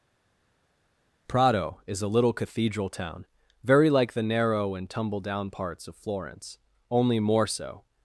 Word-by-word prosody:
Prato 125 -6 +2
is 105 0 -5
a 105 - -2
little 120 +3 +4
cathedral 105 -3 -3
town, - - -10 0.4
very 145 +4 +7
like 130 -5 +3
the 115 - -3
narrow 110 -3 0
and 95 0 -9
tumble 105 0 -4
down 100 0 -5
parts 95 -5 -9
of 85 - -16
Florence, 95 - -9 0.3
only 120 -1 +3
more 110 0 +2
so. - - -6
110 Hz, 140 wpm, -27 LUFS, 100-120 Hz, 0.4 s, very